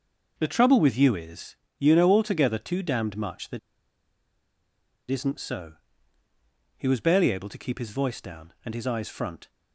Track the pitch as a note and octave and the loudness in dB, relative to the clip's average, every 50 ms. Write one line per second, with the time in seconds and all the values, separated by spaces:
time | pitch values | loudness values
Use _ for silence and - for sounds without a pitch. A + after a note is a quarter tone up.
0 | _ _ _ _ _ _ _ _ D#3+ D3 - - A#3+ B3 C#4 A#3 D#3+ C3+ G#2 A#2+ | _ _ _ _ _ _ _ _ -6 -2 2 2 6 6 6 6 6 4 4 6
1 | C#3 C3+ G#2 F2 E2 E2 E2 E2+ - - - _ _ _ _ _ C#3 D3 D#3+ E3+ | 4 4 4 0 -6 -10 -14 -16 -18 -18 -20 _ _ _ _ _ 4 4 6 6
2 | F3 F3+ G3 A3 G#3+ - G3 D#3 D3 A#2+ A2 G#2+ _ - F3 F#3 F#3 E3+ C3 A#2 | 6 6 4 4 2 0 0 0 2 0 0 -2 _ -4 -6 -4 -2 -2 -2 -2
3 | A2 G#2+ G2 G#2 A2 F#2 F2+ - - - - A#2 _ _ _ _ _ _ _ _ | -2 -4 -4 -4 -6 -6 -8 -10 -12 -12 -12 -12 _ _ _ _ _ _ _ _
4 | _ _ _ _ _ _ _ _ _ _ _ _ _ _ _ _ _ _ _ _ | _ _ _ _ _ _ _ _ _ _ _ _ _ _ _ _ _ _ _ _
5 | _ - C3+ B2+ - C3+ C3+ - - - C3 F#2+ E2+ D#2+ D#2 _ _ _ _ _ | _ -4 -4 -2 -2 -2 -4 -4 -8 -8 -8 -8 -8 -14 -18 _ _ _ _ _
6 | _ _ _ _ _ _ _ _ _ _ _ _ _ _ _ _ - C3 C3+ A2+ | _ _ _ _ _ _ _ _ _ _ _ _ _ _ _ _ -2 -2 -2 0
7 | - E3 F3 G3 F#3 C3 F#2+ F#2 F#2 G#2 - A#2+ - - A#2+ - B2 G#2 G#2 C3 | 2 2 2 4 2 2 0 -2 -6 -10 -12 -10 -8 -8 -6 -6 -8 -6 -4 -2
8 | C#3 C3 - - - F#2+ E2 D#2+ E2 E2 _ _ _ A#2 A2+ A#2+ A2 B2+ A#2 A2+ | -2 -2 -4 -6 -12 -12 -12 -12 -16 -20 _ _ _ -8 -8 -6 -4 -4 -4 -4
9 | G#2+ - - - B2 F#2 E2+ - - _ _ _ _ _ | -6 -8 -8 -6 -6 -6 -6 -12 -18 _ _ _ _ _